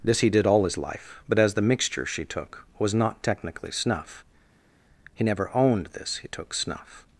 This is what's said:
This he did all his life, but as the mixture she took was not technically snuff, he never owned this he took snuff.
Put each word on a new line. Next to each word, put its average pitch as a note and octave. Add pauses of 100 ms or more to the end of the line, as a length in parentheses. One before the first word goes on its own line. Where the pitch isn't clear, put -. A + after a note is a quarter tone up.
This A#2
he A#2
did G2+
all G2+
his F2
life, -
but G#2+
as G#2+
the G#2+
mixture A2
she -
took - (140)
was G#2
not A2+
technically -
snuff, - (920)
he A2+
never G2
owned A#2+
this -
he -
took -
snuff. - (140)